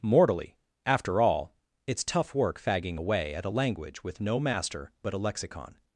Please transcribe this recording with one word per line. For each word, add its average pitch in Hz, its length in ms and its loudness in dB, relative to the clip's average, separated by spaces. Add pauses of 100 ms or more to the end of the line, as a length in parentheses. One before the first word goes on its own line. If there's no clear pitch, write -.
"Mortally: 110 560 4 (280)
after 113 360 2
all, 80 320 2 (320)
it's - 180 -4
tough - 300 -2
work 120 260 0
fagging 90 380 -2
away 80 400 -2
at 92 100 -6
a 101 40 -2
language 101 560 -4
with - 160 -8
no 107 180 0
master 101 540 -4 (100)
but 98 120 -4
a 98 40 -2
lexicon." 98 580 -6 (180)